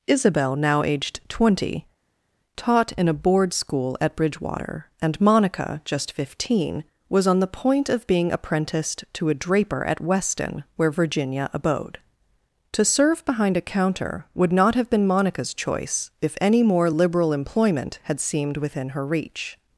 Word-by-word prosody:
Isabel, 155 - +3
now 145 0 +2
aged 145 -2 -2
twenty, 225 -5 +1 0.7
taught 235 -1 +2
in 180 -2 +1
a 165 - +2
Board 185 +4 +2
School 130 -6 -2
at 155 - 0
Bridgewater, 160 -3 -4 0.2
and 155 -2 -1
Monica, 205 -8 +3
just 145 -1 -4
fifteen, 155 - -3 0.2
was 195 +1 +3
on 185 0 +4
the 190 - +1
point 270 +7 0
of 245 -1 -1
being 175 -2 +2
apprenticed 155 0 -3
to 165 - -2
a 155 - +2
draper 190 +8 0
at 155 - -2
Weston, 180 -2 -1
where 160 -1 +2
Virginia 145 -4 -2
abode. - - -3 0.7
To 215 - +2
serve 290 +10 +4
behind 215 - +1
a 175 - 0
counter 185 -3 -2
would 180 0 +2
not 190 +5 +5
have 250 -2 0
been 210 -4 +3
Monica's 185 - 0
choice - - -3
if 155 -1 -2
any 215 +5 +5
more 175 -6 +4
liberal 170 0 +2
employment 150 - -1
had 155 -3 -4
seemed 145 -2 -2
within 145 -3 -5
her 140 -1 -5
reach. 160 -1 -5
175 Hz, 155 wpm, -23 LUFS, 150-200 Hz, 0.7 s, not